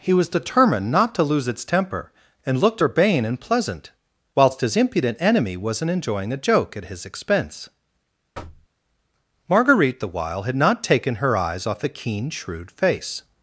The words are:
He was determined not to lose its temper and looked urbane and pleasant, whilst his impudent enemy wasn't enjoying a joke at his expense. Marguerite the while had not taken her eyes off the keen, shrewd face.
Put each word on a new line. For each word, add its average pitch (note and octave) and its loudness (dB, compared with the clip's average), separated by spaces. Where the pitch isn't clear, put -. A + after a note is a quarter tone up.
He F#3 0
was F3+ 4
determined E3+ 2
not G3+ 2
to E3+ 2
lose C#3+ 0
its A#2+ -6
temper F#3 -4
and B2+ 0
looked G#3+ 2
urbane D#3+ 2
and A#2+ -4
pleasant, E3 -4
whilst C3+ 4
his A#2 0
impudent F3 0
enemy E3 0
wasn't A2+ -2
enjoying A2 -2
a C3+ -4
joke D3 0
at F#2+ -10
his F#2 -12
expense. - -4
Marguerite G#3 4
the A2 -4
while E2+ -6
had B2+ -4
not D#3+ 2
taken C3 2
her A#2+ 0
eyes F2+ -2
off G#2 -4
the D3 -4
keen, A2+ -6
shrewd F2 -10
face. - -2